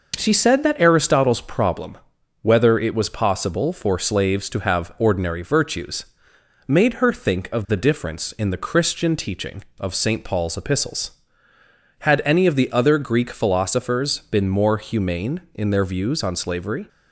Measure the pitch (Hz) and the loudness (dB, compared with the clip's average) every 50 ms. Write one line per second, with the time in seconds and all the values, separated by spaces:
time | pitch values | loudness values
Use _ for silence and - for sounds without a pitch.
0 | _ _ - - - 214 214 - - 233 262 269 302 302 302 - 170 170 165 160 | _ _ -10 -2 0 0 0 4 4 4 2 4 2 -2 2 4 4 6 6 4
1 | - - 156 135 135 127 117 - - - - - 110 92 80 85 82 85 - - | 2 2 2 2 4 2 0 0 -4 -8 -2 0 0 0 0 -2 -8 -12 -14 -18
2 | _ _ _ _ _ _ _ _ - 104 113 117 117 117 113 110 110 113 - 113 | _ _ _ _ _ _ _ _ 2 4 4 6 6 6 4 4 0 -2 0 -2
3 | 101 - - - 117 101 92 - - 98 80 90 123 160 180 - - 104 92 87 | -4 -4 -2 0 0 0 0 0 -2 -4 -2 -2 -2 -2 -4 -2 0 0 0 0
4 | - - 107 101 98 95 98 101 - - - 107 - 101 90 87 85 - - - | -2 0 0 2 2 2 0 -2 -4 -6 -6 -4 -2 0 0 0 -2 -6 -4 0
5 | 113 110 98 92 92 85 85 87 87 - 143 160 151 156 - 90 - - - - | 2 2 2 2 -2 -4 -4 -6 -4 0 0 0 0 0 -4 -8 -8 -8 -10 -12
6 | - _ _ _ _ _ _ _ _ _ _ _ _ - 135 170 220 254 240 - | -12 _ _ _ _ _ _ _ _ _ _ _ _ 2 4 4 4 4 2 2
7 | 247 240 - - - - 92 90 95 - - 117 101 - 110 92 101 139 151 - | 0 0 0 0 -2 -2 -2 -2 -4 -4 -6 -6 -2 -2 -2 2 2 0 0 0
8 | - 82 78 80 - - - - 107 98 92 90 - - - 170 165 - - - | -6 -8 -8 -8 -10 -12 -6 -4 -4 -4 -2 -4 -8 -2 -2 0 0 0 -4 -2
9 | 170 165 160 - - 107 90 - - - - 98 - - _ - 98 95 90 - | -2 -2 -2 -2 -4 -8 -8 -8 -10 -12 -12 -14 -18 -18 _ -8 -8 -6 -6 -2
10 | - 113 110 107 - - 98 90 85 85 - 95 - - 143 - - - - - | -2 -2 -2 -2 -4 -4 -2 -2 -2 -2 -6 -8 -2 -2 -2 -2 -2 -6 -8 -8
11 | - - _ _ _ _ _ _ _ _ _ _ _ _ _ _ _ _ _ _ | -10 -10 _ _ _ _ _ _ _ _ _ _ _ _ _ _ _ _ _ _
12 | - 151 147 139 - 143 156 175 185 180 147 135 127 - - 123 123 147 151 151 | 2 2 2 2 4 2 2 4 4 4 4 2 0 2 2 2 4 4 4 2
13 | 135 - 113 120 120 120 - - 117 104 92 90 92 - - 123 - - 123 123 | 0 0 0 0 0 -2 -4 -2 0 2 2 2 0 0 -2 -4 -2 -2 -2 -2
14 | 139 147 - - _ _ - 104 98 95 95 98 104 107 110 104 - - 117 110 | -2 -4 -6 -8 _ _ 0 0 2 2 2 2 2 2 2 0 -4 -6 -4 -2
15 | 95 90 87 85 95 120 156 180 - _ _ - 107 104 101 98 98 90 92 90 | -2 -2 -2 -4 -4 -6 -6 -8 -10 _ _ -4 -2 0 0 0 0 0 -2 -4
16 | 95 117 151 156 - 95 90 - - 92 87 90 87 98 113 160 208 - _ _ | -2 -2 -4 -2 -4 -4 -4 -4 -6 -4 -6 -6 -4 -6 -6 -6 -8 -12 _ _
17 | _ _ | _ _